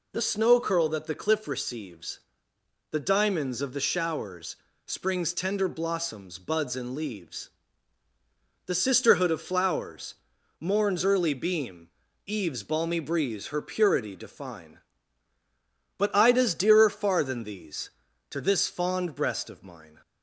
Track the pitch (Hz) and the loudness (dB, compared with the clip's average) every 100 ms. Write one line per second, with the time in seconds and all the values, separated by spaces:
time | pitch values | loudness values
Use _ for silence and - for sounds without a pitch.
0 | _ 233 220 208 226 240 240 185 160 151 | _ -4 -2 2 6 6 6 2 4 0
1 | 151 151 - 214 - 123 - 120 98 82 | -2 -4 2 0 0 -4 -4 -8 -10 -12
2 | - - _ _ _ _ _ _ _ 156 | -14 -14 _ _ _ _ _ _ _ -4
3 | 139 196 208 180 135 120 135 135 - 180 | 2 2 4 0 -2 -2 -4 -2 -2 -2
4 | 165 151 104 90 - - _ _ - - | -2 -4 -6 -10 -14 -16 _ _ -10 -6
5 | 185 180 170 - 185 202 185 139 165 165 | -2 -2 -2 -2 -4 0 -2 -2 -4 -2
6 | - 104 95 - - 160 139 123 123 135 | -4 -8 -12 -14 -2 -2 -2 -4 -6 -6
7 | 156 104 82 - - _ _ _ _ _ | -6 -8 -12 -14 -16 _ _ _ _ _
8 | _ _ _ _ _ _ - 175 262 262 | _ _ _ _ _ _ -6 -2 2 4
9 | 233 175 180 156 - 180 185 147 95 78 | 4 6 4 0 0 0 0 0 -4 -12
10 | - - _ _ _ _ 165 208 208 180 | -16 -16 _ _ _ _ 0 2 2 2
11 | 190 196 170 135 185 175 117 87 82 _ | 2 2 2 0 -2 -2 -4 -10 -20 _
12 | _ _ - 214 185 123 104 156 165 170 | _ _ -6 -2 -2 -4 -2 -2 0 -2
13 | 143 170 135 107 - 147 143 - 214 151 | 0 0 0 -4 -4 -6 -4 2 4 4
14 | 107 90 104 - 135 104 80 78 _ _ | 0 -10 -12 -10 -8 -8 -14 -20 _ _
15 | _ _ _ _ _ _ _ _ _ _ | _ _ _ _ _ _ _ _ _ _
16 | 202 196 233 247 240 165 208 214 214 - | 0 4 6 6 2 2 6 8 8 4
17 | 202 180 135 123 107 98 78 - - _ | 2 2 2 -2 -4 -8 -10 -12 -12 _
18 | _ _ _ 143 135 196 - - 180 185 | _ _ _ -4 0 0 -2 -2 -2 0
19 | 180 131 139 113 - 92 95 85 78 78 | -4 -2 -2 -2 -8 -12 -14 -16 -20 -20
20 | _ _ | _ _